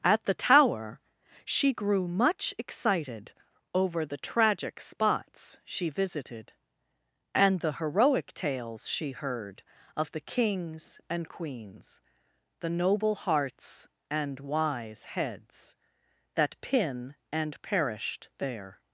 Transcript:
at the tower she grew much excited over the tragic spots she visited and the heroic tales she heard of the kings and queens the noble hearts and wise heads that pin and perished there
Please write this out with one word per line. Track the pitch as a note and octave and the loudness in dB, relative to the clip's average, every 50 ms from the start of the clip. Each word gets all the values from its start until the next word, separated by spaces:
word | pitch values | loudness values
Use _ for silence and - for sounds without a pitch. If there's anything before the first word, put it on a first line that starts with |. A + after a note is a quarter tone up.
| - | 6
at | F3 G3+ A3 _ | 4 4 4 _
the | - F#3 | -2 -2
tower | - - - B3+ D4 C#4+ A3 B2+ A2 A2 G#2+ A2+ - _ _ _ _ _ _ - - _ | -2 4 8 8 8 8 8 2 -2 -4 -8 -10 -12 _ _ _ _ _ _ -20 -16 _
she | - - - - C#4 A#3+ | -4 0 2 2 2 2
grew | - G#3 G3+ G3+ G3 F#3 | 2 2 2 2 2 2
much | F3 F3 F#3 A#3 D4+ F#4 - - - - | 0 2 4 4 4 2 0 -6 -6 -6
excited | - B3 - - - - A3+ G3 F3 D3 C3+ A#2 G#2+ G2+ - _ _ _ _ _ _ _ _ - | -6 -10 -10 -12 0 2 2 2 2 0 -4 -8 -10 -10 -16 _ _ _ _ _ _ _ _ 0
over | F#3 F#3+ F3+ E3 E3+ D#3+ | 2 2 2 0 -2 -2
the | D3 D3 | -2 -6
tragic | - - - - A#3 A3+ A3 G3+ - - A#2+ _ - | -8 -8 -2 2 4 4 4 4 0 -4 -8 _ -8
spots | - - - _ G#3+ G#3+ D#3+ G2 - _ _ - - - - _ _ | -14 -14 -4 _ 2 2 2 0 -2 _ _ -20 -18 -18 -18 _ _
she | - - - F3+ D#3+ | -10 -6 -4 -4 -2
visited | C#3 G3 G3 F#3 - D3+ B2+ - B2 A2+ A2+ - _ _ _ _ _ _ _ _ _ _ _ _ _ _ _ _ _ | 0 -2 -2 -2 -2 -6 -6 -6 -10 -12 -12 -14 _ _ _ _ _ _ _ _ _ _ _ _ _ _ _ _ _
and | F#3+ G3 G3 F#3+ F3 | 4 4 4 4 2
the | - D#3 D3 | 0 -2 -2
heroic | - E3 D3+ D3 F#3+ A#3+ D4+ C#4 F3+ - - - | -2 -4 -2 2 4 4 4 4 2 -2 -4 -10
tales | - - D3+ C3+ B2+ A#2+ A#2 A2+ A2 - - | -4 -2 -2 -2 -2 -4 -6 -8 -8 -6 -6
she | - - D#3+ C#3+ | -6 -4 -4 -6
heard | B2+ - D3 C#3 B2+ A#2+ G#2 G2+ F#2+ - _ _ _ - - - _ | -6 -6 -4 -4 -4 -4 -6 -8 -12 -14 _ _ _ -20 -20 -10 _
of | D3+ D#3 - | -4 -4 -2
the | - D#3 | -4 -10
kings | _ - - B3+ A#3 G#3+ G3+ F#3 F3 E3 D#3 D#3 - - - - _ _ | _ -2 0 2 2 2 2 0 -4 -4 -8 -10 -14 -18 -20 -20 _ _
and | F3 E3+ E3 - | -2 -2 -2 -6
queens | - - E3+ D3+ C3+ A#2 A2 G2+ G2 - - - - _ _ _ _ _ _ _ _ _ _ _ _ _ | -6 -6 -6 -6 -6 -8 -10 -12 -14 -16 -20 -20 -20 _ _ _ _ _ _ _ _ _ _ _ _ _
the | - E3 | -4 -2
noble | E3+ E3+ F3 F#3 G3+ G3 G#3+ G#3+ G#3 | 0 2 4 2 2 4 2 0 0
hearts | - - G3 E3 D3 C#3 C3 _ _ - - - - - _ _ _ _ _ | 0 0 2 2 2 2 0 _ _ -16 -14 -14 -16 -18 _ _ _ _ _
and | D3 D#3 D3 C#3+ C#3 B2+ | -2 -2 -2 -2 -6 -8
wise | C#3 C#3+ C#3+ D#3 D#3+ D#3 C#3 A#2+ A#2 A2 G#2+ - - | -6 -2 0 0 2 0 0 -4 -6 -10 -12 -14 -16
heads | - - F#3 D#3 B2 G#2+ F#2+ A2 _ - - - - _ _ _ _ _ _ _ _ _ _ _ _ _ | -8 -4 -2 -2 -2 -4 -10 -16 _ -20 -20 -20 -20 _ _ _ _ _ _ _ _ _ _ _ _ _
that | - D3+ - - _ | 0 0 0 0 _
pin | - - - B3+ F#3 D3 B2+ B2 B2 C3 D3 _ _ _ | -4 2 2 2 2 2 0 -4 -6 -8 -12 _ _ _
and | - D#3+ D#3 D3+ D3 - | -2 -2 -2 -2 -4 -8
perished | - - G#3 F#3 D3+ B2 G#2+ G#2 - - - - - _ _ | -6 0 0 2 2 0 -2 -4 -6 -8 -8 -10 -14 _ _
there | - D3+ C3+ B2 G#2+ G2 F#2+ - _ _ _ | -6 -4 -4 -4 -6 -10 -12 -14 _ _ _